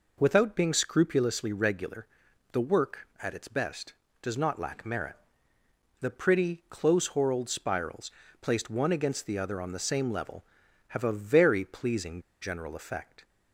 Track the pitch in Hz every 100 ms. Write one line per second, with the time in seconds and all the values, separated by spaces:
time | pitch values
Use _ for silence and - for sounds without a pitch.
0 | _ _ 139 196 226 - 170 156 - 156
1 | 165 135 120 - 113 101 107 95 92 -
2 | - _ _ _ _ 127 123 190 135 -
3 | - _ 98 92 - - 95 - - _
4 | _ _ 123 117 156 - 82 - - 117
5 | 71 - _ _ _ _ _ _ _ _
6 | 127 - - 185 175 170 _ - 156 175
7 | - 147 135 127 123 - 113 92 82 -
8 | - - - _ - 113 - 110 151 170
9 | 143 139 - 98 95 98 90 92 - 139
10 | 131 98 76 - _ _ _ _ _ 110
11 | 117 107 104 147 175 101 95 - 123 113
12 | 85 87 - _ 95 85 80 80 - 80
13 | - - _ _ _